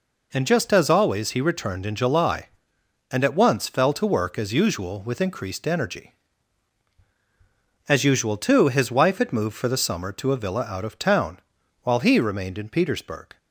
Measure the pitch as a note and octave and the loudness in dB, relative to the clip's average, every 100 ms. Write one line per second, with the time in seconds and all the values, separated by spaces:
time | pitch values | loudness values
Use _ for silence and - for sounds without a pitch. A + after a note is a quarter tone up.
0 | _ _ _ C3+ C3 A#3 - G3+ D3 F3 | _ _ _ -4 2 2 4 2 4 4
1 | G#3 G2+ A2 B2+ D3+ E3+ G#2 F#2 G2+ G#2+ | 4 0 -4 -2 -2 -2 -6 -6 -6 -2
2 | B2+ D#3 D3+ D#2+ - _ _ _ _ _ | 0 2 0 -2 -10 _ _ _ _ _
3 | _ C3 C#3 D3+ A#3 A2 - - C3 D3 | _ 0 0 4 2 2 -4 0 0 0
4 | G#3 C#3 F2+ - G2+ B2 A3 - F2+ G2+ | 0 0 0 -4 -2 0 0 0 -6 -8
5 | G#2 A#2+ F#3+ - F#2+ - D3+ E3+ B2 - | -8 -4 -4 -4 -8 -6 -4 -2 -4 -8
6 | - _ _ _ _ _ _ _ _ _ | -16 _ _ _ _ _ _ _ _ _
7 | _ _ _ _ _ _ _ _ - C#3+ | _ _ _ _ _ _ _ _ 0 2
8 | C#3 C3 A2+ G#2 - C4+ D3+ C3 B2+ B2 | 4 2 0 -2 2 4 4 2 0 2
9 | E3+ F#3+ B3 A#2 G#2+ - B2 B2+ - F2+ | 2 2 -2 0 -2 -2 -2 -2 -2 -4
10 | F#2+ G2 C3 C3 G2+ G2+ A#2 F#2+ G#2+ - | -6 -4 -2 -2 -2 -4 -4 -6 -8 -4
11 | F#3+ G3 E2 D#2+ _ _ _ _ - A#2+ | 0 0 0 -10 _ _ _ _ -2 2
12 | F3 B3+ A2+ G2 F#2 F#2 G#2+ E3 E3+ G#2 | 4 4 2 -2 -6 -8 -4 -2 -2 -2
13 | - D#2+ - - _ | -6 -14 -14 -20 _